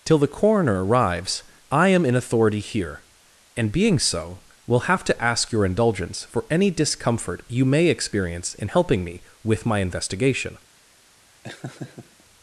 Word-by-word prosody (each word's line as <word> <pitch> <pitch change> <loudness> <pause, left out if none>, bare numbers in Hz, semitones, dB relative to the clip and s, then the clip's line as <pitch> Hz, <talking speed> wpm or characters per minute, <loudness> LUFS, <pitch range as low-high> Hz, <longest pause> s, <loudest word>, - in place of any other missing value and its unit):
Till 160 - +5
the 145 -1 +3
Coroner 180 - +2
arrives, 95 -5 0 0.3
I 180 +3 +5
am 180 -2 +4
in 125 - +2
authority 115 -4 +1
here, 100 - -7 0.5
and 110 -3 -1
being 185 - +3
so, 85 -1 -1 0.2
will 120 +1 +2
have 185 0 +1
to - - -1
ask 115 -1 +1
your 105 -4 +1
indulgence 95 -2 -1
for - - -6
any 190 +6 +3
discomfort 120 - -2
you 130 +2 0
may 150 +6 +4
experience 90 - -2
in 105 - -8
helping 175 - +1
me 90 0 -11 0.2
with 110 0 -2
my 105 -3 +1
investigation. 95 +7 -2
115 Hz, 145 wpm, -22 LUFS, 95-150 Hz, 0.5 s, Till